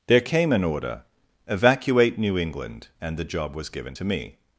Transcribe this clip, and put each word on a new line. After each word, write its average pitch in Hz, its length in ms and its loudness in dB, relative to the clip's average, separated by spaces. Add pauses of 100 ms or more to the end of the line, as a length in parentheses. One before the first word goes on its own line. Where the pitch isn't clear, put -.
There 120 140 6
came 165 300 0
an 101 120 2
order: 64 400 -4 (420)
"Evacuate 123 720 4
New 104 180 0
England," 69 520 -6 (140)
and 82 160 -6
the 82 80 -4
job 78 280 -6
was 76 140 -8
given 65 300 -10
to - 100 -12
me. 82 360 -4 (200)